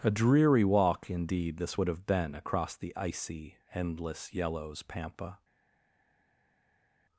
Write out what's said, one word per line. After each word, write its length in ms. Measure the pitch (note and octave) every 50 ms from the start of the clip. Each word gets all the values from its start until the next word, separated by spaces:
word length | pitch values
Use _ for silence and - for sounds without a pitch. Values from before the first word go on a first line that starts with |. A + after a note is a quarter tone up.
| -
A 60 | A2
dreary 540 | G#2 G#2 A2+ A#2+ C#3 D3+ D#3 D3+ C#3 A#2+ G#2
walk, 480 | F#2+ G2 G#2 F#2+ F2 E2+ - - -
indeed, 460 | F#2 F2 F2 D#2+ F#2+ F2+ E2+ E2 D#2
this 220 | D#2+ F2 - -
would 120 | - F#2+ F2
have 180 | E2 E2+ F#2+
been 260 | - F#2+ F#2 E2+ D2+ C#2+
across 440 | - - - - F#2 E2 - -
the 180 | _ - F2 -
icy, 640 | F2+ G2 F2 - - - - E2+ D#2 D#2 E2+ _ _ _ _ -
endless, 600 | F#2 F2+ E2+ E2 E2 E2 D#2+ D#2 - - - -
yellows 480 | F2 F2 E2 E2 D#2+ D2+ D2+ D2+ -
pampa. 580 | - - - F2+ D#2+ D#2+ - - - E2+ G2+ _ _ _ _ _ _ _ _ _ _ _ _ _ _ _ _ _ _ _ _ _ _ _ _ _ _ _ _ _ _ _ _ _ _ _ _